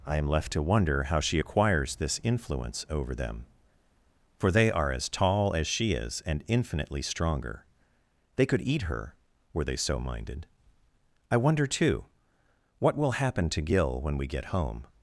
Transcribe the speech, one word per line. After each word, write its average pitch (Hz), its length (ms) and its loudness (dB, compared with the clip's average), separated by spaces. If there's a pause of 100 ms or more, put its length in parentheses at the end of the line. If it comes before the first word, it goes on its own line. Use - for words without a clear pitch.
I 76 120 0
am 73 100 0
left 76 260 0
to 78 80 0
wonder 78 420 2
how 78 160 0
she 78 200 0
acquires 80 600 2
this - 260 -4
influence 69 680 -4
over 67 260 -4
them, 58 300 -8 (920)
for 98 140 2
they 110 200 4
are 73 200 0
as 67 180 -4
tall 98 460 2
as 78 120 0
she 113 260 0
is 58 320 -4
and 76 220 -2
infinitely 85 560 -2
stronger 76 640 -4 (720)
they 135 60 6
could 135 160 0
eat 135 220 -2
her, 60 320 -6 (380)
were 78 120 0
they 65 100 -2
so 65 240 -2
minded. 60 480 -8 (840)
I - 60 2
wonder 147 320 4
too 135 380 2 (760)
what 143 180 2
will 139 140 2
happen 117 380 0
to 82 120 -2
Gil 76 400 2
when 73 160 -2
we 69 100 -2
get 65 180 -4
home? 58 420 -4 (160)